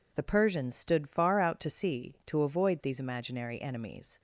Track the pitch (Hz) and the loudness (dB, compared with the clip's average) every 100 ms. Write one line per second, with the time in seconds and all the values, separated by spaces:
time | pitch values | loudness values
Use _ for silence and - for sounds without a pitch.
0 | _ - - 208 214 175 127 - - 165 | _ -8 0 4 4 2 -4 -4 2 2
1 | 143 - 170 202 170 - 156 - 196 123 | 2 2 4 4 2 0 -6 -2 -2 -2
2 | 123 - - 151 147 160 196 170 139 131 | -6 -14 -2 2 2 4 2 2 -2 -4
3 | 131 123 120 123 120 117 139 123 107 - | -4 -6 -6 -6 -6 -6 -6 -6 -8 -10
4 | - - | -12 -12